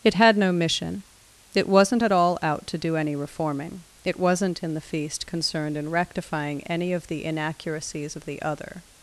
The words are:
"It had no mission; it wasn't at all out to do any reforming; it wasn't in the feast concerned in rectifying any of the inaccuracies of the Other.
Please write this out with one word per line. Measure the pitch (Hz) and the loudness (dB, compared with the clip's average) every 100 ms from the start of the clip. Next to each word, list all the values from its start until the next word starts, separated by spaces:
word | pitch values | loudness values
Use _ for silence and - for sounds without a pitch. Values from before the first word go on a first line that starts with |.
"It | 220 | 4
had | 202 226 208 | 8 6 8
no | 190 | 4
mission; | 175 165 - 165 190 - - - - - | 4 2 0 -4 -8 -10 -20 -20 -20 -2
it | 196 - | -2 4
wasn't | 196 196 240 | 6 6 4
at | 226 | 4
all | 185 175 175 | 4 4 2
out | 160 147 - | 0 -2 -4
to | 165 | -4
do | 170 | -2
any | 160 156 | 0 -2
reforming; | 143 143 - 156 139 160 185 - - | -4 -6 -4 -4 -4 -8 -12 -18 -6
it | 190 - | -4 0
wasn't | 180 180 190 170 | 2 2 0 -2
in | 165 | -4
the | 156 | -6
feast | - 160 151 - - | -4 -6 -4 -8 -6
concerned | 170 - 160 151 151 | -4 -2 -2 -2 -4
in | 151 | -2
rectifying | 170 175 - - 156 147 147 - | -2 -2 -4 -4 -4 -4 -6 -4
any | 170 180 | -2 0
of | 180 - | -2 -4
the | 156 | -6
inaccuracies | 160 156 151 160 170 151 - 156 147 | -4 -4 -4 -4 -6 -6 -6 -8 -8
of | 151 | -10
the | 151 143 | -10 -6
Other. | 156 147 - 175 - - | -6 -6 -10 -16 -20 -20